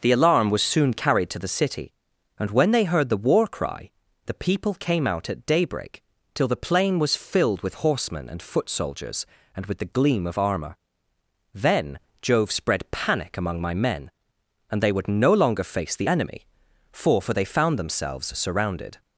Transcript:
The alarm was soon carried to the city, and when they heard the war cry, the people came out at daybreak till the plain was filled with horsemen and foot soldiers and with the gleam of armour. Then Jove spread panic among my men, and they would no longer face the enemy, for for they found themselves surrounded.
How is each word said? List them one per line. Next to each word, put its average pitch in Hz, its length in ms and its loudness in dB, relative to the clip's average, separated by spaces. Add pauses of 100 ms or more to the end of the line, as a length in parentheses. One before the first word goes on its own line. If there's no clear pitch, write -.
The 120 100 4
alarm 123 380 6
was 104 140 2
soon 143 300 2
carried 107 360 2
to - 100 -8
the 95 80 -6
city, - 460 -4 (460)
and 104 120 -2
when 139 200 4
they 226 140 4
heard 160 240 0
the 104 140 -2
war 190 240 4
cry, - 440 -8 (340)
the - 80 -6
people 196 400 -2
came 170 320 -2
out 87 240 -2
at 113 160 -8
daybreak 156 560 -2 (320)
till 135 140 2
the 120 160 -2
plain 190 340 2
was 151 180 2
filled 120 460 0
with - 220 -6
horsemen 85 440 -2
and 85 140 -10
foot - 280 -4
soldiers 69 560 -6 (300)
and 92 120 -8
with 98 100 -4
the 87 140 -6
gleam 127 340 2
of 87 140 -2
armour. 92 360 -2 (760)
Then 98 460 0 (220)
Jove 113 300 2
spread - 380 -2
panic - 480 -4
among 85 240 -4
my 85 140 -2
men, 95 340 -2 (640)
and 107 100 -2
they 107 100 4
would 95 160 -2
no 110 260 4
longer 123 300 2
face - 320 -6
the 101 140 -2
enemy, 151 400 -2 (440)
for 120 300 2
for 120 120 -4
they 101 120 0
found 156 320 0
themselves 71 600 -6
surrounded. 95 640 -4 (180)